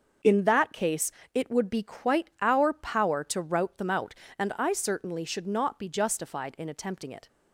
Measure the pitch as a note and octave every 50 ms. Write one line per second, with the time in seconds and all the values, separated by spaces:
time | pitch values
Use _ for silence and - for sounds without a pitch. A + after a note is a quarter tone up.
0 | _ _ _ _ - G#3+ G3+ G3+ F#3+ G#3+ A3 C4+ D#4 - - - G3 E3 D#3+ D#3+
1 | - - - - - _ _ B3+ C4 - A#3+ B3 A3+ F#3+ A3+ A3+ G#3 - - -
2 | - B3 C4+ E4+ - - _ _ G3+ A3 B3+ C4+ D4 D4+ D#4 _ - - - A3+
3 | G#3+ F3+ D3 C#3+ D3+ - - F#3+ E3+ D#3 F3 E3+ F#3 G3+ _ - G3+ F#3 F#3+ E3+
4 | A#2 - - - - - - - G3+ G3+ - - B3 E4+ G4+ - - G#3+ G3 -
5 | - F3+ F3 E3 E3 - - G3 E3+ G3 G3+ A3 C4 - - _ G3+ F3+ D3+ G3+
6 | G#3 A3 - - D#3+ - - C#3+ C3 C#3 - - E3 D#3 D3 - - F#3+ F#3 -
7 | - C3 A#2 - - _ _ _ _ _